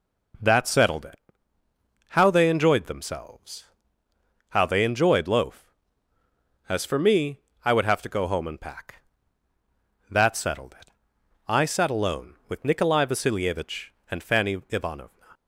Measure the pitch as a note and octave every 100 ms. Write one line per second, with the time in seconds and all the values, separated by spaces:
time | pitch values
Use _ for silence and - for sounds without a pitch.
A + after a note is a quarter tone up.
0 | _ _ _ - G#2+ A#2 - C#3 G#2+ D#2
1 | B1+ - _ _ _ _ _ _ _ _
2 | _ E3 F#3+ F3 E3 E3 D#3+ C3 E2 C#2
3 | - D2 - - - - _ _ _ _
4 | _ _ _ _ _ G#2 F2+ F#2+ A2+ A#2+
5 | F3 B2 F2 A2+ D#2 - _ _ _ _
6 | _ _ _ _ _ _ - F#2 - C#3+
7 | F#3 G3+ C#3+ C#3 _ _ B2 A#2 G2+ G#2
8 | G#2+ G#2 F#2 F#2 D#2+ D#2 D#2+ C#2 - -
9 | _ _ _ _ _ _ _ _ _ _
10 | _ G2+ A2 - - D2 C2 - - _
11 | _ _ _ _ - A#2 D3+ - E3 A2+
12 | G2+ D2 B1 _ _ A2 B2+ E3 E3+ D#3
13 | C3+ B2+ C3+ G2+ F2+ D#2+ D#2 - - _
14 | _ F2+ - A2+ G2+ F#2+ _ G#2+ F2 D2
15 | B1 _ _ -